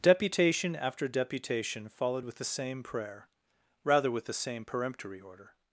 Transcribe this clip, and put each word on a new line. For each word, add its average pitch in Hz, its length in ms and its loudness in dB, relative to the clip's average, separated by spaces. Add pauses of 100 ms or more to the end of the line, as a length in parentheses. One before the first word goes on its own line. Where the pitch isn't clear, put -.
Deputation 180 720 4
after 135 320 -2
deputation 123 800 -2
followed 127 380 -2
with 120 140 -12
the 127 80 -8
same 131 400 -6
prayer, 104 420 -8 (560)
rather 143 300 4
with 117 140 -4
the 117 60 -6
same 117 320 -8
peremptory 123 540 -6
order. 95 380 -20 (160)